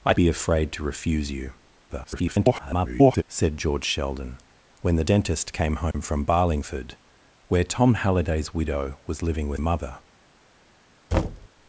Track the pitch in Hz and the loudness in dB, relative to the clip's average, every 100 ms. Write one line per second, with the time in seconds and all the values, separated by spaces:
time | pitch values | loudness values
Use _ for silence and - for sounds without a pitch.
0 | - 110 85 78 - 80 76 - 73 - | 4 6 4 4 0 0 0 -4 -6 -4
1 | 87 78 71 67 67 - _ _ _ 69 | -2 -2 -2 -6 -10 -14 _ _ _ -14
2 | - 85 87 - 123 - - 87 92 - | -10 -4 -2 2 2 2 -4 -2 -2 6
3 | 135 - - - 85 76 80 71 - - | 6 6 -4 0 0 0 -2 -2 -4 -4
4 | 69 67 65 64 _ _ _ _ 90 82 | -4 -6 -10 -12 _ _ _ _ 0 2
5 | 80 101 101 80 - - 78 71 80 76 | 4 2 2 -4 -4 -2 -2 0 -2 -4
6 | - 73 73 85 90 76 - 67 64 - | -4 -2 2 2 2 0 -4 -10 -10 -18
7 | _ _ _ _ _ 90 87 - 127 110 | _ _ _ _ _ 0 0 2 4 4
8 | 101 92 82 78 76 82 78 73 69 69 | 2 0 0 -2 -2 -4 -2 -2 -4 -8
9 | - 80 85 80 73 67 80 85 - - | -10 -4 -2 -2 -4 -2 -2 -2 -4 -12
10 | _ _ _ _ _ _ _ _ _ _ | _ _ _ _ _ _ _ _ _ _
11 | _ - - - - _ | _ -2 -2 -10 -20 _